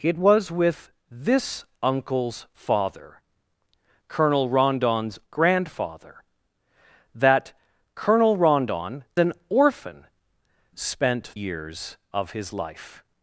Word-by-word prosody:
It 165 Hz, +2 st, 0 dB
was 200 Hz, +1 st, +5 dB
with 170 Hz, -1 st, -1 dB, 0.2 s
this 235 Hz, -, -1 dB, 0.2 s
uncle's 130 Hz, -2 st, -2 dB
father, 100 Hz, -2 st, -3 dB, 0.9 s
Colonel 145 Hz, -4 st, +2 dB
Rondon's 125 Hz, -5 st, +1 dB
grandfather, 165 Hz, -, -1 dB, 0.9 s
that 135 Hz, +3 st, +4 dB, 0.4 s
Colonel 220 Hz, 0 st, +4 dB
Rondon 135 Hz, -, +1 dB, 0.2 s
an 175 Hz, 0 st, +3 dB
orphan 260 Hz, -, +2 dB, 0.7 s
spent 125 Hz, -5 st, -2 dB
years 85 Hz, -6 st, -9 dB
of 100 Hz, -2 st, -4 dB
his 105 Hz, -5 st, -8 dB
life. -, -, -10 dB
135 Hz, 85 wpm, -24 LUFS, 110-170 Hz, 0.9 s, was